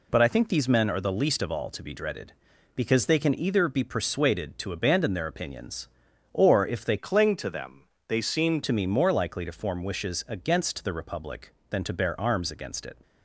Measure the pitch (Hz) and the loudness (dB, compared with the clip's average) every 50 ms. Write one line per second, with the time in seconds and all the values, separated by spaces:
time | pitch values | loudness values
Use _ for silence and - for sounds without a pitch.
0 | _ _ - 117 117 117 - 220 233 - 190 156 123 123 123 113 110 107 85 95 | _ _ 4 4 4 6 6 2 2 4 2 2 4 4 4 4 4 2 0 0
1 | 95 98 95 101 139 156 - - 98 78 82 76 67 - - - 85 82 69 69 | 0 0 0 0 0 0 0 -2 -2 -2 -2 -4 -4 -6 -8 -10 -10 -10 -10 -6
2 | 80 76 71 53 - - - _ _ _ _ _ _ _ _ - 120 - 131 127 | -6 -6 -6 -8 -12 -16 -18 _ _ _ _ _ _ _ _ -4 2 4 4 4
3 | - - 160 151 147 151 131 - 165 190 185 202 180 147 127 139 120 - - 117 | 6 4 2 4 4 0 0 2 -2 0 2 2 2 2 0 -2 -4 -2 -4 -4
4 | - - - 143 147 139 104 87 78 71 - - - 101 87 82 107 131 165 190 | -4 -2 0 2 2 2 2 2 -4 -8 -10 -10 -8 -8 -4 0 2 2 4 4
5 | 170 113 95 90 80 78 - - 92 71 67 60 60 - - - - _ _ _ | 2 0 0 -2 -2 -6 -6 -8 -10 -8 -8 -12 -12 -12 -12 -12 -14 _ _ _
6 | _ _ _ _ _ _ _ - 190 185 127 101 95 - 120 113 - - 110 101 | _ _ _ _ _ _ _ 4 6 6 6 6 4 0 -2 -4 -2 -2 -2 -2
7 | - - 185 208 214 214 202 - - 98 80 78 65 65 65 69 _ _ _ _ | -2 0 2 4 4 4 2 -2 -4 -6 -6 -6 -10 -10 -16 -20 _ _ _ _
8 | _ - 110 113 110 - - 156 160 165 165 151 - - 123 107 95 92 101 123 | _ -2 -2 -2 -2 -2 -2 0 0 2 0 0 0 0 0 0 0 2 2 2
9 | 165 190 170 107 90 85 - 95 87 85 - - - 101 90 87 87 98 95 - | 2 2 2 0 0 -2 -4 -6 -8 -8 -8 -6 -6 -4 -4 -4 -4 -6 -6 -4
10 | - 95 87 - - - 117 92 - 156 165 180 170 - - - - 104 85 80 | -6 -6 -6 -6 -6 -8 -10 -6 -2 0 0 0 0 -4 -8 -4 -6 -4 -4 -4
11 | 78 - - 80 - 76 64 - - - _ _ _ _ - 95 90 - 92 87 | -6 -6 -8 -8 -8 -10 -12 -12 -14 -20 _ _ _ _ -4 -4 -2 -4 -2 -2
12 | 95 87 - - 101 120 113 92 87 80 78 - 69 62 - - - - - _ | -2 -2 -2 -2 -2 0 0 0 -2 -4 -8 -10 -12 -10 -10 -12 -12 -14 -16 _
13 | _ _ _ _ | _ _ _ _